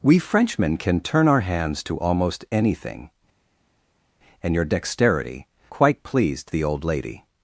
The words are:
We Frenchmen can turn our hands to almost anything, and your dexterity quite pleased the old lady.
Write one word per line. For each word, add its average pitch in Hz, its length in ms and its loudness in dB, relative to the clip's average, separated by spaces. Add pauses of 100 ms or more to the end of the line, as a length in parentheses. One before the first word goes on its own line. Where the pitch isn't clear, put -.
We 147 140 6
Frenchmen 165 600 0
can 87 240 0
turn 160 260 2
our 139 140 4
hands 82 420 -4
to 80 160 -6
almost 87 500 0
anything, 107 600 -2 (1300)
and 85 140 0
your 85 80 2
dexterity 76 840 -2 (240)
quite - 320 0
pleased 82 480 -2
the 80 140 -2
old 76 200 -2
lady. 67 400 -6 (200)